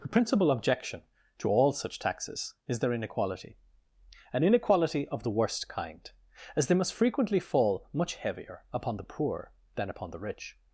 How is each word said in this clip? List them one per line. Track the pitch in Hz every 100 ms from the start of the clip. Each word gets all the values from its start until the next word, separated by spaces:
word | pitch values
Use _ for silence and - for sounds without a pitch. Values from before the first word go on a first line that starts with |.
The | -
principal | 226 233 214 170
objection | 123 143 127 - 85 _ _ _ _
to | 104
all | 104 139
such | - - -
taxes | 98 - - - - _ -
is | 117
their | 127
inequality; | 120 110 - 98 92 - - _ _ _ _ - - -
an | 131
inequality | 170 240 - 190 165 151 143
of | 131
the | 123
worst | 107 110 - -
kind, | - 85 82 - - _ - -
as | -
they | 143
must | 180 185
frequently | - 240 247 220 196
fall | - 139 110 95 -
much | 143 170
heavier | - 107 90 - 87 _
upon | - - 107
the |
poor | - - 147 85 - _ _
than | - 98
upon | - 85
the | 82
rich. | 104 - - - _